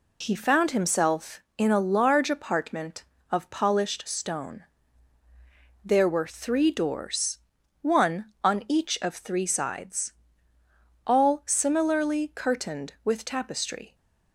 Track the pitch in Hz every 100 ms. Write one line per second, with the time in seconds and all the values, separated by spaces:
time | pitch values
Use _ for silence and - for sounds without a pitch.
0 | _ _ - 190 - 294 339 254 175 -
1 | 160 160 - - _ - 214 208 190 202
2 | 247 294 294 294 - 170 - 165 160 -
3 | _ _ _ 180 - - 202 202 202 -
4 | - - - 160 139 - - _ _ _
5 | _ _ _ - - _ _ _ 196 196
6 | 190 165 160 - - 254 311 285 156 135
7 | - - - - _ _ _ _ 285 330
8 | 175 170 214 _ 185 202 - 311 320 -
9 | 180 - - 185 185 - 135 90 190 -
10 | - _ _ _ _ _ _ _ _ _
11 | - 262 277 294 - - 285 311 320 311
12 | 302 302 302 - 254 247 190 147 143 -
13 | 214 226 - 262 247 - - - - _
14 | _ _ _